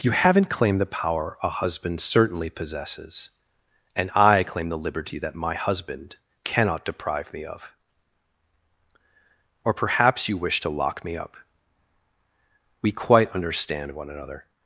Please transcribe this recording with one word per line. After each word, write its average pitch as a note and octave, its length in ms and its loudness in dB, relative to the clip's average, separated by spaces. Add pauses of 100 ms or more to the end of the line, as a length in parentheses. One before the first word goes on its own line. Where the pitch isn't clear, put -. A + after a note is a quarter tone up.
You B2 80 4
haven't F#3+ 380 4
claimed G2+ 320 2
the F#2+ 60 2
power E2 560 -4
a F2+ 60 0
husband E2+ 520 -4
certainly F2 480 2
possesses, D2+ 800 -8 (680)
and F#2 200 -2
I G#2 260 8
claim E2+ 280 -4
the E2 80 -4
liberty D#2 420 -6
that D2 160 -6
my E2 180 -4
husband C#2+ 640 -6 (280)
cannot G2 420 0
deprive D2+ 480 -6
me D#2 120 -10
of. D#2+ 260 -14 (1900)
Or A2+ 120 2
perhaps B2 520 2
you G#2 100 -2
wish E2+ 240 -2
to D#2+ 80 -2
lock C#2+ 360 -4
me E2+ 100 -6
up. - 200 -12 (1500)
We G#2+ 100 2
quite A2+ 440 6
understand D#2+ 560 -2
one C#2+ 180 -12
another. C#2+ 360 -12 (200)